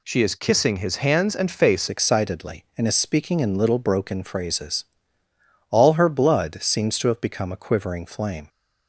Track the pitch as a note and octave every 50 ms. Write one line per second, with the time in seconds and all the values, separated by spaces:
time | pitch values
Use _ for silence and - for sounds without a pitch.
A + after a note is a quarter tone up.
0 | _ - - B2+ A2+ G2 - _ - - G#3+ - - B2+ G#2 F#2 G#2+ F#2+ - -
1 | - C3+ D3 E3 F#3+ G#3+ - - F#3+ F3+ - - E3+ B2 F#2+ - - - G2+ -
2 | - - A#2+ G#2+ G#2+ - F#2 D#2+ - - - D#2+ _ _ _ - A#2 A2 - -
3 | - - - D3+ D3 - F3 E3+ C3 G#2 F#2+ F#2+ A2 A#2 A#2 B2+ B2 G#2+ F#2+ G2
4 | G2 - - F#2+ F#2 - - G2 F2+ E2+ - - D2+ D#2 - - - _ _ _
5 | _ _ _ _ _ _ _ _ _ _ _ _ _ _ - A2 B2+ D3+ D#3 D#3
6 | F3 E3 D3 C3 B2+ D#3 D#3 G#2 E2+ D#2 - - - - - A2+ G#2+ A2 - -
7 | - B2 A2+ - - G#2 - - G2+ F2+ F#2 - - - A#2+ G#2 - F#2+ F2 F2
8 | E2 - - - G#2+ G#2 F#2 D#2 D2 _ _ _ _ _ _ _ _